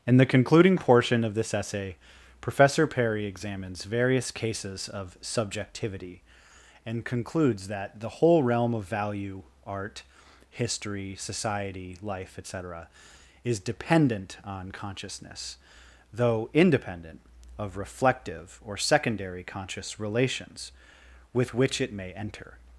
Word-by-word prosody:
In 125 Hz, +1 st, +8 dB
the 130 Hz, -, +10 dB
concluding 160 Hz, +9 st, +7 dB
portion 120 Hz, -5 st, +5 dB
of 110 Hz, -2 st, -3 dB
this 110 Hz, 0 st, -2 dB
essay, 100 Hz, -2 st, -4 dB, 0.5 s
Professor 140 Hz, +3 st, +5 dB
Perry 110 Hz, -5 st, -1 dB
examines 95 Hz, -3 st, -9 dB
various 125 Hz, +4 st, +1 dB
cases 100 Hz, -4 st, -5 dB
of 95 Hz, -3 st, -11 dB
"subjectivity," 100 Hz, -4 st, -6 dB, 0.7 s
and 115 Hz, 0 st, -6 dB
concludes 120 Hz, -, 0 dB
that 100 Hz, 0 st, -8 dB
the 115 Hz, +1 st, -7 dB
whole 165 Hz, +5 st, +6 dB
realm 120 Hz, -2 st, +2 dB
of 105 Hz, -6 st, -6 dB
value, 100 Hz, -1 st, -5 dB, 0.2 s
art, 100 Hz, 0 st, -9 dB, 0.5 s
history, 100 Hz, -4 st, -5 dB
society, 95 Hz, -4 st, -5 dB
life, 95 Hz, -3 st, -8 dB
et 95 Hz, -, -14 dB
cetera, 90 Hz, -4 st, -10 dB, 0.6 s
is 120 Hz, -3 st, -1 dB
dependent 115 Hz, -, +1 dB
on 95 Hz, -1 st, -11 dB
consciousness, 95 Hz, -10 st, -10 dB, 0.6 s
though 115 Hz, -1 st, +1 dB
independent 95 Hz, -, +3 dB, 0.4 s
of 100 Hz, -3 st, -8 dB
reflective 100 Hz, -4 st, -2 dB
or 100 Hz, -3 st, -10 dB
secondary 100 Hz, -12 st, +1 dB
conscious 95 Hz, +1 st, -9 dB
relations 110 Hz, -, -2 dB, 0.6 s
with 125 Hz, -1 st, 0 dB
which 135 Hz, +2 st, +2 dB
it 125 Hz, -, -2 dB
may 95 Hz, -3 st, -10 dB
enter. 105 Hz, -, -12 dB
105 Hz, 120 wpm, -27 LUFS, 95-120 Hz, 0.7 s, the